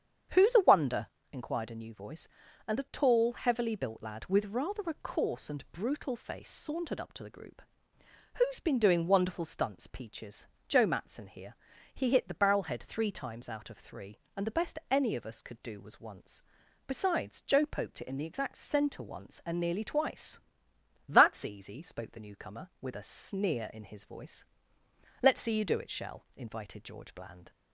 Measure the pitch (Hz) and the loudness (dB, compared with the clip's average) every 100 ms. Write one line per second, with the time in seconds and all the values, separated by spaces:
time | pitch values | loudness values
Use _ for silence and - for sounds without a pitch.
0 | _ _ _ - 415 440 339 185 139 117 | _ _ _ 8 8 8 8 8 6 -2
1 | 117 _ _ 131 - 127 110 113 113 110 | -4 _ _ -12 -4 -4 -4 -8 -10 -10
2 | 101 156 - - - - - 311 269 - | -10 -6 -6 -8 -20 -12 -2 -2 -2 2
3 | 269 233 233 - 247 233 233 220 120 110 | 6 6 4 2 0 2 0 -2 -4 -4
4 | 110 107 - 196 202 220 311 415 349 - | -8 -8 2 2 2 -2 -2 -2 -4 -6
5 | - - 202 120 - 147 - 160 226 302 | -4 0 0 0 -4 -4 -8 -4 -2 -2
6 | - 240 - - - - - 320 339 202 | -4 -6 -6 -8 -2 -2 -2 -4 -4 -6
7 | 90 - 104 90 90 - - _ _ _ | -6 -10 -12 -12 -16 -16 -20 _ _ _
8 | - - _ - 554 523 - 262 202 170 | -20 -20 _ -2 -2 0 0 4 6 4
9 | 170 190 180 - 165 - 117 95 - - | 4 4 4 -2 -6 -2 -4 -4 -10 -10
10 | 113 - 104 - - _ _ 269 202 135 | -12 -10 -10 -12 -16 _ _ 4 4 0
11 | - - 98 - 98 - _ - - - | -4 -12 -12 -14 -14 -16 _ -20 -20 -4
12 | 254 247 - 175 196 202 175 120 - - | 2 2 2 2 4 4 2 -6 -4 -2
13 | 214 - 123 117 120 110 - 107 - 123 | -2 -2 -8 -8 -8 -10 -10 -16 -14 -12
14 | 98 113 _ - 202 320 339 - _ 277 | -12 -14 _ -6 -2 0 -2 -6 _ 2
15 | 262 131 113 - - 117 120 104 107 - | 2 -2 -4 -10 -12 -10 -8 -10 -12 -14
16 | 113 95 - - _ _ _ _ - 269 | -14 -12 -8 -8 _ _ _ _ -8 -2
17 | 381 330 101 - - 277 302 - 110 - | 0 0 -4 -10 2 2 2 -2 -4 -6
18 | - 135 160 - 277 - - 285 294 - | -6 -6 -4 -4 -4 -2 2 2 2 -2
19 | 104 90 101 - - 170 170 185 - 294 | -10 -10 -4 -4 -2 0 0 -2 0 0
20 | 311 - - - _ _ _ _ _ _ | -2 -4 -4 -6 _ _ _ _ _ _
21 | - 170 330 - 110 101 98 113 175 - | 4 8 8 6 -4 -4 -10 -10 -10 -8
22 | 113 117 107 101 104 107 180 _ 131 113 | -8 -10 -12 -12 -12 -12 -14 _ -8 -8
23 | - - - 190 202 123 110 113 104 104 | -6 -4 -4 0 0 0 -4 -10 -12 -14
24 | - - 147 - - _ _ _ _ _ | -12 -12 -10 -12 -14 _ _ _ _ _
25 | - _ 254 254 - 214 202 127 - - | -20 _ 4 6 0 0 2 0 -2 -8
26 | 98 - _ - 117 113 104 104 - 104 | -8 -10 _ -12 -8 -8 -10 -12 -12 -12
27 | 104 - 92 90 92 _ _ | -12 -14 -14 -16 -20 _ _